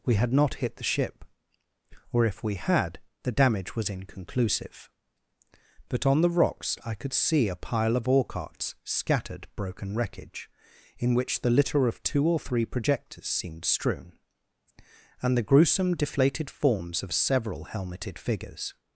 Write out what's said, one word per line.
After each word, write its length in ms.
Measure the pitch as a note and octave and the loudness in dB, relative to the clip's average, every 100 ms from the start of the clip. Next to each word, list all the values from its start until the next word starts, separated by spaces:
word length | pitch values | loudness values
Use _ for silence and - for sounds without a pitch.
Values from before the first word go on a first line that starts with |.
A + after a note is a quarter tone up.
We 100 | - | 2
had 180 | G2+ A#2+ | 2 4
not 220 | C3+ D3 | 4 2
hit 220 | - B2+ - | 0 -6 -4
the 60 | |
ship. 420 | - - B2+ _ - _ _ _ _ _ _ - - | -4 -2 -2 _ -20 _ _ _ _ _ _ -20 -2
Or 140 | A#2+ | 2
if 180 | A2+ - | 2 0
we 120 | A2 | -4
had, 440 | F#2+ - E3+ F2 - - _ | -2 2 2 0 -6 -18 _
the 80 | - | -4
damage 440 | A2+ C3 G#2 F2+ | 2 4 2 -2
was 140 | - G#2+ | -4 -4
inconclusive. 1000 | F#2+ F#2 - F2 B2+ A2+ - - - - _ _ _ _ _ _ _ _ - - | -6 -10 -12 -4 0 0 -2 -6 -14 -20 _ _ _ _ _ _ _ _ -20 -6
But 160 | B2+ | 0
on 160 | C#3 C#3 | 2 4
the 80 | F3 | 4
rocks 480 | E3+ A2 - - - | 4 2 2 -8 -6
I 100 | A#2 | -6
could 180 | A2 C3 | -6 -4
see 340 | - - D#3 G#2+ | -4 0 2 0
a 80 | |
pile 400 | F2+ - A#2 A2+ | -2 -4 0 0
of 120 | A#2+ A#2 | 0 2
ore 180 | C3+ | 2
carts 500 | B2+ - D#2+ _ - - | 2 -6 -8 _ -12 -10
scattered 640 | - - - C3+ - E2 - | -8 -6 0 -2 -2 -12 -10
broken 400 | - F#2+ - G2 | -6 -6 -6 -4
wreckage, 540 | G#2+ A2+ - - - - _ _ - - - | -2 -4 -6 -14 -14 -16 _ _ -20 -20 -2
in 160 | B2 | 2
which 280 | A#2+ B2+ - | 2 0 -2
the 80 | B2 | 4
litter 380 | A#2+ - D3 B2 | 4 4 2 2
of 140 | - | 0
two 240 | - C#3+ D#3 | -2 0 2
or 120 | E3+ | 0
three 260 | - A#2+ | 0 -2
projectors 600 | A#2 B2 A2+ C#3 _ - - | 0 0 0 -2 _ -14 -6
seemed 380 | - F2+ D#2+ | -6 -6 -6
strewn. 520 | - - C3 D#2 F2 _ _ _ _ _ _ - - - - _ | -4 -2 -2 -2 -8 _ _ _ _ _ _ -20 -20 -20 -20 _
And 160 | B2+ B2 | 0 0
the 60 | |
gruesome 520 | A2 C#3 D#3+ - F#3 | 6 6 8 4 0
deflated 540 | E3+ D3+ - C3+ - D3 | 0 -2 2 0 0 -8
forms 540 | - C#3 G2+ E2+ E2+ | 0 2 2 -2 -6
of 100 | F2+ | -4
several 520 | - - C3 A2+ D#2 | -4 0 0 0 -6
helmeted 520 | D#2+ G#2+ F#2 F2+ G#2 F2 | -6 -6 -6 -6 -8 -6
figures. 560 | - G#2 - - - - _ | -2 -2 -4 -10 -12 -12 _